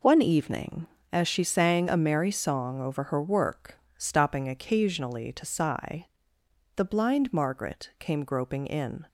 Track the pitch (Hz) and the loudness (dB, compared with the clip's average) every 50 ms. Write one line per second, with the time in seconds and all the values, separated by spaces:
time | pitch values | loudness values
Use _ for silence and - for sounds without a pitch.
0 | - 247 311 330 240 - 165 151 143 - - - - - - - 165 - _ _ | 8 8 8 8 6 6 4 2 2 0 -6 -6 -6 -8 -10 -10 -12 -12 _ _
1 | _ _ - 175 170 - - - 175 - - 185 170 170 175 175 175 175 - 170 | _ _ 0 0 0 0 0 -2 -2 0 2 4 4 4 4 2 2 2 2 2
2 | 156 151 151 151 170 202 202 - - 160 143 131 123 127 131 135 127 135 135 - | 4 2 2 2 0 0 -2 -2 -2 -2 -2 -2 -2 -4 -6 -4 -6 -4 -4 -4
3 | 139 - 156 147 147 180 202 202 143 78 - _ _ - - _ _ _ _ _ | -4 -2 -2 -2 0 0 2 2 2 0 -2 _ _ -20 -20 _ _ _ _ _
4 | - - - 156 147 143 - 139 135 131 131 - - - 220 214 214 196 175 160 | -10 0 2 2 2 2 0 -4 -4 -4 -6 -8 -2 0 2 2 2 0 0 -2
5 | 135 123 123 117 117 117 - - - - - - 165 156 127 - - - - 165 | -4 -4 -6 -6 -8 -10 -10 -12 -10 -10 -4 -2 -2 -2 -2 -4 -6 -8 -10 -10
6 | - _ _ _ _ _ _ _ _ _ _ _ _ _ _ - 190 185 208 214 | -12 _ _ _ _ _ _ _ _ _ _ _ _ _ _ -2 -2 0 0 0
7 | 220 240 269 285 277 254 - 160 143 131 131 - - 71 - _ - - _ _ | 2 2 2 2 0 0 0 0 0 0 -2 -4 -6 -8 -8 _ -16 -20 _ _
8 | - - 156 147 143 - 135 127 127 - 135 139 143 - - 151 139 117 - - | -4 -4 -2 -2 -2 -2 -2 -2 -2 -2 -4 -6 -4 -4 -4 -4 -4 -4 -8 -10
9 | 160 - | -12 -14